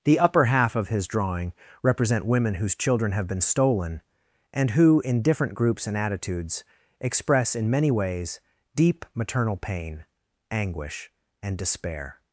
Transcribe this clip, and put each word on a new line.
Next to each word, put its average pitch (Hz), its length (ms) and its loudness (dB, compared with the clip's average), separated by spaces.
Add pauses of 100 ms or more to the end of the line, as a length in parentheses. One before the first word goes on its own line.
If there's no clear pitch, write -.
The 151 160 4
upper 170 280 4
half 123 300 4
of 104 120 0
his 101 200 -2
drawing 90 460 -2 (280)
represent 117 420 2
women 117 300 0
whose 98 200 -4
children 113 380 0
have 98 140 -2
been 92 140 -4
stolen, 95 600 0 (520)
and 135 180 0
who 156 300 6
in 123 220 0
different 143 320 0
groups 117 320 0
and 104 100 -4
attitudes, 92 680 -4 (360)
express 131 560 0
in 110 140 0
many 143 200 2
ways 92 500 -2 (340)
deep 165 300 2 (100)
maternal 117 420 -2
pain, 82 480 -8 (460)
anguish, 87 600 -6 (320)
and 98 160 -6
despair. 80 640 -8 (120)